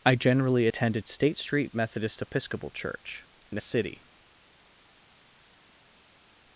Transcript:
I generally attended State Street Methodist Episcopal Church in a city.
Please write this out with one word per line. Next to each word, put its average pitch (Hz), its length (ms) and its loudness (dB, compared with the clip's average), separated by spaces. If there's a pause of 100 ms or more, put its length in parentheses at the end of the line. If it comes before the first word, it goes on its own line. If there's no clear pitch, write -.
I 131 100 8
generally 127 520 4
attended 113 440 0
State - 300 0
Street - 360 -2
Methodist 110 480 -4
Episcopal - 480 -6
Church - 540 -10 (260)
in 104 80 -6
a 107 40 -4
city. - 460 -4 (2500)